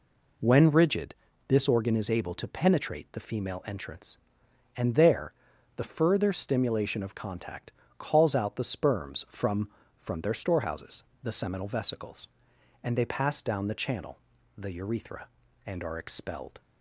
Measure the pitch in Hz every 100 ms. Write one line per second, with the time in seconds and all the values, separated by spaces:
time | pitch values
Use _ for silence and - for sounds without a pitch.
0 | _ _ _ _ 117 131 160 151 165 85
1 | 73 - _ _ - 135 135 117 113 113
2 | 104 117 90 87 - - 180 175 - 76
3 | - - - 110 95 92 - 98 - 80
4 | - - _ _ _ _ _ - 123 117
5 | 165 90 76 _ _ _ _ - - -
6 | 160 196 202 185 - 127 123 110 101 110
7 | 95 - 104 87 - - - _ _ _
8 | - 151 160 135 104 - 120 - 147 107
9 | 71 69 - - 110 104 104 _ _ _
10 | - 85 101 110 - 160 98 76 - -
11 | _ _ 120 - 95 95 101 113 98 -
12 | 110 - - _ _ _ _ _ 120 120
13 | 120 - 139 - - 101 101 110 - 113
14 | 71 - _ _ _ - 98 85 98 113
15 | - - - _ _ _ - 90 85 82
16 | - - - 76 65 - _ _